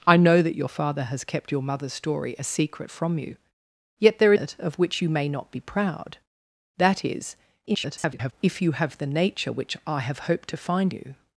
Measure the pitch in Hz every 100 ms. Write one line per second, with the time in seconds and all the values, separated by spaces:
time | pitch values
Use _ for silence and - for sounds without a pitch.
0 | - 170 170 175 165 156 135 - 147 147
1 | 123 135 - 156 - 143 135 139 139 -
2 | 156 147 123 - 139 - 151 - - -
3 | 170 165 - - _ _ _ _ _ _
4 | 214 214 214 208 143 - 180 160 180 -
5 | 170 156 143 139 - - - 202 202 -
6 | - - _ _ _ _ _ - 180 196
7 | - - - - _ _ - 208 147 -
8 | 160 - 127 _ 190 - 170 131 156 -
9 | 143 147 190 - - 123 - - - 147
10 | 123 143 - 170 - 160 - 180 190 113
11 | 127 139 _